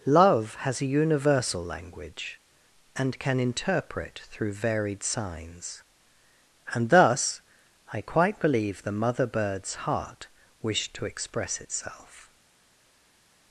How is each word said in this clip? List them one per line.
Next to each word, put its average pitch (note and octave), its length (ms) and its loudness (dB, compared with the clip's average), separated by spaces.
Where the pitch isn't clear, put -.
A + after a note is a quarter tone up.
Love C#3+ 540 6
has C3 200 -2
a C#3+ 40 0
universal C#3 760 2
language E2+ 760 -12
and C3+ 220 0
can C3 220 0
interpret B2 800 -2
through G#2+ 220 -4
varied G#2 500 -2
signs, E2+ 840 -8
and A#2 160 -2
thus C#3 500 6
I G#2+ 80 -6
quite F#3 360 0
believe A2 440 0
the G#2 100 -4
mother A#2+ 340 0
bird's G2+ 600 -6
heart - 420 -4
wished G#2+ 340 -4
to A2 100 -6
express - 560 -8
itself. - 680 -12